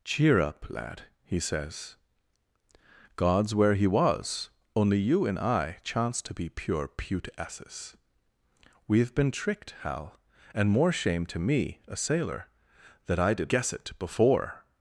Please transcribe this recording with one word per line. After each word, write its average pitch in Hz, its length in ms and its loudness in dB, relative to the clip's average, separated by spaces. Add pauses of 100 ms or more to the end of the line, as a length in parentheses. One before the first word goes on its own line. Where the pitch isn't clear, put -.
'"Cheer 143 380 4
up, 73 280 -4
lad," - 340 -10 (200)
he 90 160 -2
says. - 560 -6 (1200)
"God's 95 380 2
where 104 220 6
He 98 100 4
was. 107 640 0 (260)
Only 101 220 4
you 127 300 2
and 98 100 -2
I 92 460 -2
chance 120 400 -4
to - 100 -12
be 85 160 -6
pure 76 380 -4
pute - 500 -6
asses. - 580 -12 (920)
We've 117 260 2
been 143 160 2
tricked, - 520 -6
Hal, 76 360 -8 (360)
and 104 180 2
more 160 220 4
shame 85 340 0
to - 120 -8
me, 104 500 -2
a - 80 -10
sailor, 135 500 -4 (600)
that 87 120 0
I 92 140 4
did 85 180 -2
guess 123 240 0
it - 260 -12
before! - 680 0 (140)